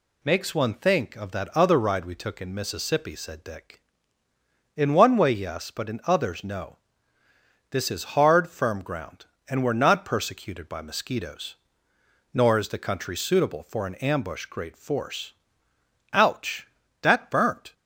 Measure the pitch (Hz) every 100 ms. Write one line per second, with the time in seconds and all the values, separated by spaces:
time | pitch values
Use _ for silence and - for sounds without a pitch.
0 | _ _ 139 185 - 160 123 104 185 190
1 | 107 107 101 101 98 156 180 156 107 98
2 | 90 87 110 - 92 98 101 85 - 156
3 | - 78 - 80 - 80 _ - _ _
4 | _ _ _ _ _ _ _ - 143 151
5 | 247 240 151 107 92 82 - - 107 113
6 | - 180 117 - 95 98 76 - _ _
7 | _ _ _ _ _ _ _ 135 - 92
8 | - - 151 170 170 - 123 101 90 85
9 | 71 - - _ - 135 127 113 147 190
10 | - 113 - - - 87 80 80 78 -
11 | - 123 80 73 - - _ _ _ _
12 | _ _ _ 131 120 110 101 107 - 95
13 | - 90 - 185 127 78 - 113 95 92
14 | 131 147 95 76 - - 82 - - 143
15 | - - - _ _ _ _ _ _ _
16 | _ 185 202 - - - - _ _ _
17 | 147 233 - - - - - _